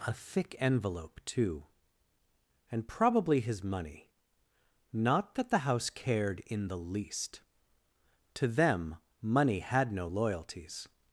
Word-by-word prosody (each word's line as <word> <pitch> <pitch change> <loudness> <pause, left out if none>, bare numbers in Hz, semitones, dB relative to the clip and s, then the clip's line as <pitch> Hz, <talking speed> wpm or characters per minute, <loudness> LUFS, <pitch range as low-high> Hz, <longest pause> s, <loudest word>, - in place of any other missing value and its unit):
A - - 0
thick 190 -3 -4
envelope 100 -11 0
too, 85 - -1 1.1
and 115 -1 -3
probably 225 - +5
his 115 -5 -4
money. 95 -6 -6 0.8
Not 130 - +2
that 260 -2 -1
the 230 -4 +5
house 125 -6 +1
cared 105 -7 -1
in 105 -4 -3
the 95 - -5
least. 95 +4 -5 0.9
To 135 - +2
them 115 - +3 0.2
money 120 -2 +4
had 130 +6 +2
no 90 -3 -4
loyalties. 95 -1 -4
115 Hz, 120 wpm, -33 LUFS, 95-135 Hz, 1.1 s, probably